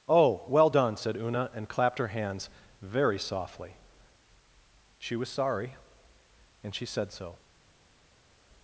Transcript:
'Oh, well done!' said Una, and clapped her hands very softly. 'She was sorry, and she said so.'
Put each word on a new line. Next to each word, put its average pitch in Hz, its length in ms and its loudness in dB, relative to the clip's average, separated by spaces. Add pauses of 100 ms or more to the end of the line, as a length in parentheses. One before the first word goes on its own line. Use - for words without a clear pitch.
'Oh, 143 400 6
well 151 220 6
done!' 127 300 4
said 110 200 -4
Una, 120 360 -2
and 107 160 -8
clapped 123 300 2
her 123 80 -2
hands 98 420 -6 (320)
very 104 380 0
softly. 92 560 -8 (1200)
'She - 200 -6
was 123 120 -4
sorry, 127 460 -4 (880)
and 104 100 -8
she - 120 -8
said 104 260 -4
so.' 87 260 -14 (1300)